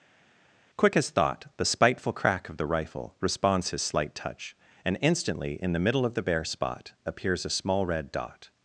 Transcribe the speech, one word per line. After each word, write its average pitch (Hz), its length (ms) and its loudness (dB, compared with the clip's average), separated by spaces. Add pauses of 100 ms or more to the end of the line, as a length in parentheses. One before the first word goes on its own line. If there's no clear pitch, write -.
(760)
Quick 202 200 4
as 147 140 2
thought 69 360 2 (100)
the - 80 -2
spiteful - 480 2
crack - 360 0
of 80 80 -10
the 80 80 -2
rifle 78 560 -4
responds 92 500 2
his - 120 -4
slight 78 320 -2
touch, - 420 -10 (280)
and 92 160 2
instantly 80 600 0
in 90 120 0
the 82 60 0
middle 123 260 2
of 117 100 -2
the 107 80 -2
bare 82 220 0
spot - 480 -6 (120)
appears 90 400 -2
a 87 40 -6
small 98 360 -2
red 80 260 -4
dot. - 400 -10 (140)